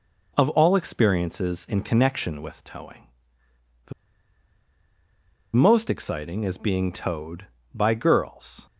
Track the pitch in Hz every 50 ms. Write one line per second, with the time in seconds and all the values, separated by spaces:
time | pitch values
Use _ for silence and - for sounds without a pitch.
0 | _ _ _ _ _ _ _ - 135 135 - 156 156 175 190 185 - - - -
1 | 117 104 95 87 87 85 - - 95 90 90 - - - 101 101 - - 117 113
2 | 127 131 131 - - 90 78 73 76 78 - - _ - - 69 76 73 - -
3 | - _ _ _ _ _ _ _ _ _ _ _ _ _ _ _ _ _ - _
4 | _ _ _ _ _ _ _ _ _ _ _ _ _ _ _ _ _ _ _ _
5 | _ _ _ _ _ _ _ _ _ _ - 117 143 196 233 226 - - 104 -
6 | - - 85 76 76 80 87 107 107 98 90 - - 107 95 92 92 92 90 -
7 | - 95 85 76 76 80 85 87 101 - _ _ _ _ - 107 104 113 117 113
8 | - 170 143 101 73 - - - - - - - - _ _